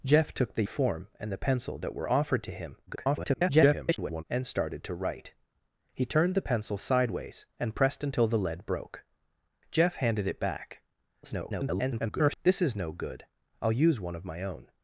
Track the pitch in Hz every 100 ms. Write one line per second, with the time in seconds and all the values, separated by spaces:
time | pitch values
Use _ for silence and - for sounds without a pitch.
0 | 131 151 156 - 123 - 101 - 127 82
1 | 87 _ 113 98 - 127 - 76 87 60
2 | 80 131 147 127 - 90 82 - - -
3 | 135 147 170 135 180 143 143 82 67 165
4 | 82 80 82 127 131 - 80 78 - 90
5 | 92 69 - _ _ _ _ _ _ -
6 | 123 151 180 185 - 117 - 101 - 127
7 | 123 85 65 - - _ 113 - 135 -
8 | 147 131 113 113 90 82 - 90 - -
9 | _ _ _ _ _ _ _ - 175 -
10 | 120 107 95 - 98 76 - - _ _
11 | _ _ - 92 - 95 135 101 131 117
12 | 110 - 147 - 180 185 160 104 82 80
13 | 76 65 - _ _ _ 113 113 165 123
14 | 87 85 90 82 95 73 62 _